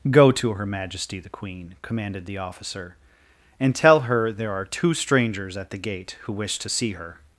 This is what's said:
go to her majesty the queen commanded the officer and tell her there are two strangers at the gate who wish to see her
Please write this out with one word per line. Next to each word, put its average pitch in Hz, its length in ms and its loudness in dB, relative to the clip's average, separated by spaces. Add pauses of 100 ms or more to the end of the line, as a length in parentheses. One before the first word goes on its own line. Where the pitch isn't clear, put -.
go 139 220 12
to 123 220 0
her 101 120 -4
majesty 95 540 -6
the 90 100 -14
queen 92 540 -10
commanded 101 420 -4
the 98 140 -6
officer 92 560 -8 (640)
and 131 160 2
tell 160 240 2
her 117 320 0
there 107 200 -6
are 98 140 -4
two 170 300 0
strangers 101 600 0
at 98 140 -8
the 101 80 -10
gate 95 460 -8
who 113 100 -8
wish 101 240 -4
to - 140 -8
see 113 220 -2
her 85 280 -14 (180)